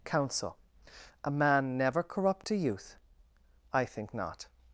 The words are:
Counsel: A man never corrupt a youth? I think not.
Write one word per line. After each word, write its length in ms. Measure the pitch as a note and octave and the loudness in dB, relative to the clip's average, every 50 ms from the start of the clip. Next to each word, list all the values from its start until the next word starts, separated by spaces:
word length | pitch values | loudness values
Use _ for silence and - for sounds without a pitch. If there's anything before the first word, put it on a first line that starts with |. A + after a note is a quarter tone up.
| _ | _
Counsel: 540 | - - D#3 C#3 B2+ - - - F2 - _ _ _ _ - - - - - - - _ _ - | 0 0 0 0 0 -2 -6 -6 -6 -10 _ _ _ _ -20 -20 -20 -20 -20 -20 -20 _ _ -4
A 80 | D3 | -2
man 460 | C#3+ D3 D3 D3 C#3 C#3 C3+ C3 B2+ | 0 2 4 6 4 4 2 0 0
never 260 | B2+ C3 C3 B2+ E3 F3 | 2 2 2 2 0 -2
corrupt 480 | - - G#3 F#3+ F#3+ F#3+ F#3+ - - | -2 -4 0 2 2 0 0 -4 -2
a 40 | A3 | -2
youth? 400 | G3+ E3+ B2+ G2+ F#2 - - - - _ _ - _ - _ _ _ _ _ _ _ _ - - | 0 0 0 -2 -2 -8 -18 -20 -20 _ _ -20 _ -20 _ _ _ _ _ _ _ _ -2 0
I 120 | C3 B2 | 0 0
think 280 | - - A2+ G#2+ G2+ - | 0 -4 -8 -8 -6 -6
not. 340 | A2+ F#2+ D#2+ D#2 - - - _ _ - - | -6 -6 -6 -8 -12 -18 -20 _ _ -20 -20